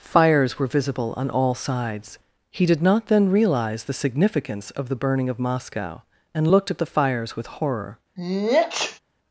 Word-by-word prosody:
Fires 155 -7 +4
were 135 - 0
visible 130 -3 -2
on 130 +2 -3
all 130 0 +1
sides. 115 -5 -5 0.3
He 180 - +1
did 170 -3 +3
not 200 +5 +4
then 210 -3 +4
realize 130 - +1
the 140 - -4
significance 140 - -1
of 140 -3 -7
the 135 - -1
burning 135 0 -1
of 125 - -5
Moscow, 125 0 -5 0.3
and 160 +1 +1
looked 195 0 +4
at 175 - -8
the 165 - -3
fires 130 -6 0
with 115 - -7
horror. 115 -8 -5
135 Hz, 160 wpm, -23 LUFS, 125-165 Hz, 0.3 s, Fires